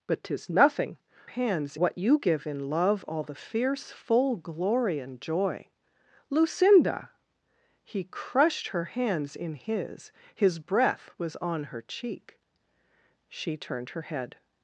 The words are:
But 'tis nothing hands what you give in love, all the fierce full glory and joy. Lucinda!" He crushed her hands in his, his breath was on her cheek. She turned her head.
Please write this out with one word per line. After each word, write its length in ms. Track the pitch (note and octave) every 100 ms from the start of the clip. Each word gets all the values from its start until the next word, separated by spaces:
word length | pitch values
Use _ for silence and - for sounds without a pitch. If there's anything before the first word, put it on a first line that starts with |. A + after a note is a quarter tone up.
| -
But 160 | E3
'tis 260 | - C#3 -
nothing 480 | E3+ D4 - C3+ - _ -
hands 520 | - A#3+ B3 E3+ C#3+
what 240 | - E3+ -
you 200 | G3+ D4
give 280 | G3+ D3+ D3+
in 240 | C#3+ C#3
love, 340 | D#3 F#3 G#3
all 180 | - D#3+
the 120 | D3+
fierce 560 | C#3 - A3 B3+ C#4 -
full 460 | - - A#3 C4+ G#3
glory 640 | E3+ D#3 F#3 B3 A3+ D3+
and 220 | B2+ B2+
joy. 480 | - E3 G3 A#2+ - _ _ _ _ _ _
Lucinda!" 800 | D4 D#4+ - F#4 G4+ F#3 - - _ _ _ _ _ _ _
He 260 | _ G3+ F3+
crushed 600 | - - B3+ D#4+ - -
her 160 | F3+
hands 520 | E3+ B3 B3 E3+ C#3+ -
in 160 | E3+
his, 580 | D3 - A3 C#3+ - - _ -
his 240 | - G3 E3
breath 520 | - G#3 B3 - - -
was 180 | E3+ -
on 280 | E3+ E3
her 180 | C#3+ B2
cheek. 560 | - - A#3+ - - _ _ _ _ _ _ _ _ _ _
She 300 | - - D#3
turned 320 | - B2+ B2+
her 180 | E3 -
head. 280 | D3+ A#2+ - _ _